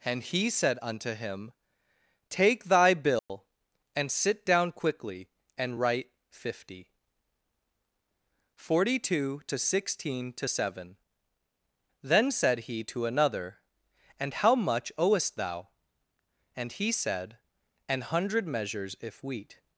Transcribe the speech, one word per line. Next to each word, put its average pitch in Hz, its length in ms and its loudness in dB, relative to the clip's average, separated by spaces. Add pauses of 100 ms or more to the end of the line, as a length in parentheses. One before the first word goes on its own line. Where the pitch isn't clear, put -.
And 123 200 -2
he 190 260 0
said 135 320 2
unto 113 320 -6
him, 107 380 -8 (760)
Take 214 360 4
thy 185 280 8
bill, 131 520 0 (500)
and 143 160 -2
sit - 340 0
down 175 260 4
quickly, 101 560 -4 (300)
and 123 220 -4
write 123 320 0 (200)
fifty. - 600 -10 (1600)
Forty 208 560 0
two 143 360 -2
to 135 120 -4
sixteen 131 760 -4
to - 140 -4
seven 92 500 -4 (1040)
Then 202 280 4
said 127 300 2
he 113 240 -4
to 117 220 -4
another, 117 520 0 (600)
And 139 160 -6
how 233 200 4
much 135 420 0
owest 185 400 2
thou? 90 320 -6 (840)
And 120 180 -6
he - 200 -2
said, 98 440 -4 (520)
An 131 140 -2
hundred 190 440 -2
measures 104 540 -4
if - 220 -10
wheat. 131 380 -10 (160)